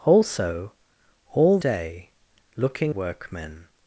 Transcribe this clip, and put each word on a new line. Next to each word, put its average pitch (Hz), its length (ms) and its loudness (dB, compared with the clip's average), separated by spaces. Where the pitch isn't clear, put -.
Also 101 680 2
all 180 260 4
day 90 560 -4
looking 135 400 -4
workmen. 87 760 -8